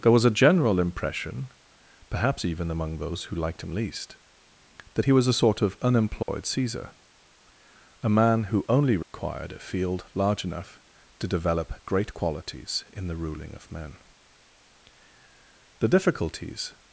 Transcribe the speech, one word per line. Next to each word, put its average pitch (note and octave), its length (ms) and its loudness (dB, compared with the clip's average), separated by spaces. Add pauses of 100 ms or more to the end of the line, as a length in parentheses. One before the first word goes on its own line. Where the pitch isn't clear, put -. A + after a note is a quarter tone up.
There A#2 100 6
was A#2 140 6
a A#2+ 60 8
general B2+ 480 4
impression, F2 720 -4 (580)
perhaps A#2+ 340 -2
even E2+ 280 -2
among D#2+ 260 -4
those D#2 280 -6
who - 100 -10
liked E2 280 -4
him F2 80 -10
least, F#2 460 -8 (800)
that A2 100 0
he C3+ 80 4
was B2+ 160 6
a B2 120 2
sort A2 220 4
of' G2 200 0
unemployed A#2+ 640 0
Caesar,' - 460 -4 (1080)
a A#2 80 0
man A2+ 360 4
who G2+ 240 0
only C3 260 4
required - 560 -8
a G#2 80 -12
field F#2 460 -4 (100)
large G2 300 0
enough E2+ 340 -8 (400)
to - 80 -4
develop E2+ 580 -2
great - 280 0
qualities - 800 -6
in F#2+ 140 -6
the E2 100 -4
ruling D#2 380 -8
of - 180 -18
men. D#2+ 240 -12 (1800)
The A2+ 100 2
difficulties - 840 -2 (180)